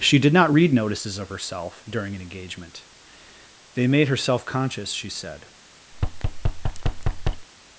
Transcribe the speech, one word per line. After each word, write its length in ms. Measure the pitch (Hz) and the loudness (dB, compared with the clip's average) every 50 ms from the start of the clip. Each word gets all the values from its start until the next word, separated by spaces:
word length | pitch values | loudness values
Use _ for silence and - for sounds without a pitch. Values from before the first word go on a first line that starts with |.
She 160 | - - 147 | 4 6 6
did 160 | 143 131 147 156 | 6 6 6 6
not 200 | 185 175 151 | 6 6 6
read 200 | 147 156 170 170 | 6 6 6 6
notices 460 | 135 120 110 104 104 - - 107 95 | 4 2 2 0 -4 -4 -6 -8 -8
of 100 | 101 98 | -8 -8
herself, 540 | 92 95 90 - - 95 90 85 90 - - - | -10 -8 -10 -8 -8 -8 -8 -8 -10 -10 -12 -14
during 280 | 110 107 113 101 98 101 | -6 -6 -6 -4 -6 -8
an 60 | 95 | -10
engagement; 640 | 90 87 92 95 92 90 - 92 87 82 - - - - - - - - - - - - - - - - - - - - - | -10 -12 -12 -12 -12 -12 -14 -14 -14 -16 -18 -20 -20 -20 -20 -20 -20 -20 -20 -20 -20 -20 -20 -20 -20 -20 -20 -20 -20 -8 -2
they 100 | 127 123 | 0 2
made 220 | 127 139 147 151 | 4 4 4 4
her 80 | 131 135 | 4 2
self 300 | 120 - - 127 117 - | 0 0 0 0 0 -2
conscious, 480 | - - 131 131 131 - 101 101 - - | -4 -4 -2 -2 -2 -4 -6 -8 -8 -8
she 160 | - - 101 | -8 -8 -10
said. 380 | - - - 85 73 71 - - - - - - - - - - - - - - - - - - - - - - - - - - - - - - - - - - - - - - - - - - - - - - - | -12 -10 -12 -12 -14 -14 -18 -20 -20 -20 -20 -20 -20 -20 -20 -20 -4 -4 -4 -2 -2 -4 -4 -4 -4 -2 -2 -2 -2 0 -4 -4 -4 -2 -4 -2 -4 0 -2 -2 -2 0 -2 -2 -2 -2 -10 -16 -20 -20 -20 -20 -20